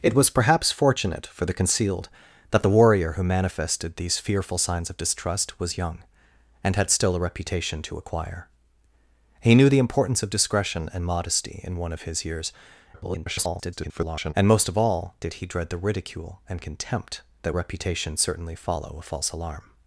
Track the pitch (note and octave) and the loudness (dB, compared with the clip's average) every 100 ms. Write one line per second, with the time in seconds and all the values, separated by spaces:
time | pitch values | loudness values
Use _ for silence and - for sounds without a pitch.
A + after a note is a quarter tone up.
0 | E3+ A#2+ C#3 - A#2+ E3 - - C#3 C3 | 4 4 4 4 4 4 2 2 2 2
1 | G2 D#2 - - E2+ - F#2 - G#2 F2+ | -2 -6 -12 -6 -4 0 0 2 0 -2
2 | - - - _ _ A2 G2+ G#2+ A2+ G2+ | -8 -18 -20 _ _ 2 6 8 8 6
3 | D#2+ D#2+ F2+ F#2 F#2 - D#2 - E2+ - | 2 -2 0 2 0 -2 -4 -4 -6 -8
4 | F2 - - G2 - F2+ - F2 E2+ F2+ | -4 -4 0 -2 0 -2 0 -2 -4 -4
5 | E2+ - F2+ F#2 - - F2 - F2 E2 | -4 -2 -2 -2 -4 -4 -6 -4 -6 -6
6 | - _ _ _ _ _ G2 F#2+ F#2+ - | -18 _ _ _ _ _ 0 0 2 2
7 | G2 F2+ E2+ - F2+ F2+ - D#2 - - | 2 2 -2 -4 -4 -4 -4 -6 -8 -12
8 | - E2 E2 F2 - _ _ _ _ _ | -6 -6 -6 -12 -16 _ _ _ _ _
9 | _ _ _ _ A#2 A#2 C#3 C#3 A#2+ - | _ _ _ _ 8 10 10 6 4 2
10 | A2+ A#2+ G#2 G2+ - G#2 G2 E2+ D#2 F#2 | 0 0 -2 -2 2 0 0 -4 -6 -4
11 | F2 F2 E2+ - - - - F2 E2+ E2 | -2 -2 0 -2 -4 -12 -8 -6 -6 -6
12 | - D#2+ D#2+ D#2+ D#2 - - - _ - | -6 -6 -6 -6 -8 -12 -20 -20 _ -14
13 | F2+ E2+ D#2+ - F2 F2 F2+ E2+ D2+ - | -8 -6 -6 -4 -4 -4 -8 -8 -10 -4
14 | E2 D#2 D#2+ F2 G2+ G#2+ - F#2+ A2+ F2 | -4 -4 -2 2 6 6 4 2 2 0
15 | F2 _ E2+ - F2 F2+ E2 F2 G2 G2 | -4 _ -10 -8 -8 -6 -6 -4 -2 -4
16 | - F2+ E2 F#2 - F2+ - D2+ - G#2+ | -6 -12 -12 -16 -10 -10 -8 -10 -6 -6
17 | - - _ _ E2+ E2+ - - F#2 E2+ | -6 -16 _ _ -4 -2 -4 -6 -4 -4
18 | - D#2+ - D#2+ E2 D#2+ - E2 - D2 | -4 -2 -2 -2 -8 -8 -4 -4 -4 -12
19 | - D2 - D#2+ E2+ D2+ - _ | -8 -6 -4 -6 -8 -10 -16 _